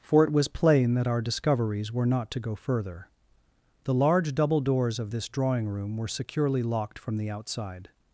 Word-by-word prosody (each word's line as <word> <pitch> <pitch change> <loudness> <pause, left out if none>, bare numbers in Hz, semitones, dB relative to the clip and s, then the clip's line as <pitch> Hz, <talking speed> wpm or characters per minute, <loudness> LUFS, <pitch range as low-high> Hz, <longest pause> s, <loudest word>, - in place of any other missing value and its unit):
For 155 0 +6
it 155 - +1
was 145 -2 +3
plain 145 -8 +4
that 125 0 +1
our 120 -1 0
discoveries 110 -3 -1
were 120 +1 -1
not 125 -3 0
to 130 - -4
go 115 -2 -5
further 100 -6 -5 0.8
the 135 - -1
large 150 +3 +3
double 155 +1 +3
doors 130 -3 0
of 110 -3 -6
this 115 -2 -5
drawing 130 -3 -1
room 100 +1 -5
were 110 0 -4
securely 135 0 -1
locked 110 -2 -3
from 110 0 -6
the 105 0 -4
outside. 105 -3 -8
120 Hz, 190 wpm, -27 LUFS, 110-135 Hz, 0.8 s, For